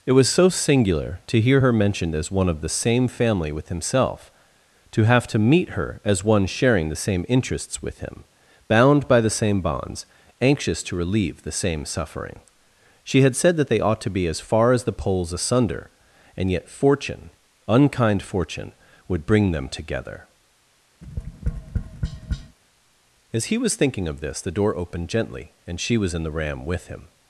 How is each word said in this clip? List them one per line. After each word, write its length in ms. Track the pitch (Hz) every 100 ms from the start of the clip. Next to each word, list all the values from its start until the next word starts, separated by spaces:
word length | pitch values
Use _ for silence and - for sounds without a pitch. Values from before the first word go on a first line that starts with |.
It 100 | -
was 140 | 131 127
so 220 | - 185
singular 680 | - - 139 101 80 62 92 -
to 140 | 113
hear 200 | 113 135
her 140 | 127
mentioned 400 | 113 101 101 85
as 180 | 78 80
one 160 | 95 92
of 140 | 78
the 80 | 78
same 380 | - 120 120 123
family 440 | - 117 101 76
with 160 | 78 -
himself; 640 | 87 - 131 85 - - _ _ _ _ _ _
to 120 | -
have 240 | 110 123 -
to 100 | 113
meet 320 | 107 170 -
her 300 | - 64 - 104
as 180 | 101
one 220 | 101 107 95
sharing 420 | - 131 104 78
the 80 | 76
same 300 | - 92 87
interests 540 | 127 - - - -
with 180 | - -
him, 240 | - - - _ _ _ _
bound 420 | 110 131 147 -
by 120 | 120
the 100 | 110
same 300 | - 107 101
bonds, 460 | 85 65 - - - _ _ _
anxious 420 | 131 143 - 85
to 120 | - 90
relieve 460 | 87 110 85 -
the 100 | -
same 320 | - 95 78
suffering. 560 | 69 - 76 - 52 - _ _ _ _ _ _
She 160 | - 135
had 160 | 135 120
said 220 | 180 165
that 100 | 135
they 140 | 110
ought 180 | 92 110
to 100 | -
be 160 | 95 85
as 140 | 78
far 320 | - 110 117
as 120 | 123
the 100 | -
poles 400 | 101 107 92 85
asunder; 560 | 87 - 123 107 - - _ _ _ _
and 160 | - 92
yet 200 | 90 -
fortune, 600 | - 139 139 - - 82 _ _ _ -
unkind 540 | 117 143 - 113 98
fortune, 500 | - 98 85 - 98 _ _ _ -
would 200 | 87 76
bring 260 | 107 101
them 160 | 78 67
together! 640 | - 78 67 57 52 - _ _ _ _ _ _ _ - - - - - - - - - - - - - - - _ _ _ _ _ _ _ _
As 200 | 117 -
he 60 | 220
was 180 | 247 -
thinking 320 | 143 110 85
of 120 | 71
this, 220 | 76 -
the 160 | 98 87
door 220 | 104 85
opened 320 | 90 87 85
gently, 420 | 113 64 62 80 _ -
and 120 | 85
she 200 | - 117
was 160 | 95
in 100 | 82
the 80 | 80
ram 320 | 78 76 67
with 220 | 69 90 -
him. 240 | - 67 _